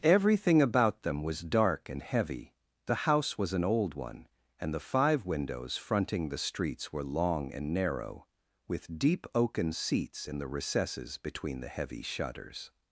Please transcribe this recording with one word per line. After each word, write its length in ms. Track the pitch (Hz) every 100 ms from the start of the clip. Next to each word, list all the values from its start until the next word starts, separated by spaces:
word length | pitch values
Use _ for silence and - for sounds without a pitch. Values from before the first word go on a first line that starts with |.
Everything 600 | 156 196 196 214 - 160
about 400 | 135 123 113 -
them 180 | 82 73
was 200 | 78 76
dark 460 | 85 113 104 76 -
and 140 | 69
heavy. 540 | - 120 78 64 - _ _ _ -
The 180 | 113
house 320 | 165 151 143 -
was 160 | 95
an 100 | 90
old 300 | 90 113 95
one, 360 | 73 60 53 - _ _ _
and 160 | 80
the 60 | 78
five 460 | - 131 147 151 92
windows 500 | 76 67 64 64 -
fronting 540 | - 104 95 98 78
the 80 | 69
streets 520 | - - 82 65 -
were 140 | 73
long 480 | 71 73 87 78 67
and 220 | 60 73
narrow, 520 | 87 90 65 53 52 _ _ _ _ -
with 320 | 85 - 82
deep 280 | 135 107 -
oaken 400 | 117 120 - 82
seats 560 | 76 - 120 65 - -
in 100 | 73
the 80 | 69
recesses 720 | 69 - 113 87 - 60 -
between 440 | 78 - 78 65
the 60 | 60
heavy 340 | - 69 62
shutters. 680 | - - 65 62 50 - - _ _